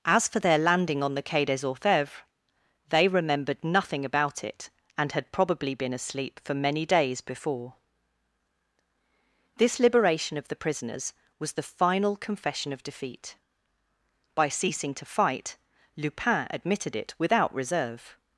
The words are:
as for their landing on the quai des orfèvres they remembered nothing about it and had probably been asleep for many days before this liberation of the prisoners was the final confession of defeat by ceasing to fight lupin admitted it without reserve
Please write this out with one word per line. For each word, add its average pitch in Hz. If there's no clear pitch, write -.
as 202
for -
their 170
landing 160
on 139
the 139
quai 147
des 135
orfèvres 143
they 165
remembered 151
nothing 165
about 143
it -
and 147
had 143
probably 165
been 127
asleep -
for 143
many 143
days 143
before 127
this 240
liberation 220
of 143
the -
prisoners 131
was 156
the -
final 196
confession -
of 135
defeat -
by 156
ceasing 151
to -
fight -
lupin 151
admitted 170
it -
without 180
reserve 127